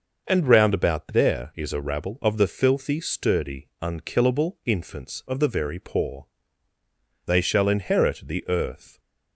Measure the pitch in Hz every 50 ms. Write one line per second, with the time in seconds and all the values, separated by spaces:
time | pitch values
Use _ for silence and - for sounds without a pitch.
0 | _ _ _ _ _ - 190 185 156 131 120 110 107 104 98 92 - 87 80 78
1 | _ - 104 113 139 127 82 62 60 - _ 80 76 69 73 73 69 71 73 76
2 | - 95 117 - - 107 107 107 101 92 - - 135 131 135 139 - - 143 160
3 | - - - - - 117 98 82 73 69 69 69 - _ _ _ - 85 85 80
4 | - - - 120 123 127 123 139 156 175 - _ _ 123 107 92 - - - 78
5 | 65 - - - _ - 131 139 147 135 101 82 76 73 80 87 _ - - 95
6 | 80 67 65 67 - _ _ _ _ _ _ _ _ _ _ _ _ _ _ _
7 | _ _ _ _ _ - 87 90 90 - - 101 98 101 104 101 92 - 196 196
8 | - 76 71 - - 69 80 90 - - 90 87 76 65 67 - - - _ _
9 | _ _ _ _ _ _ _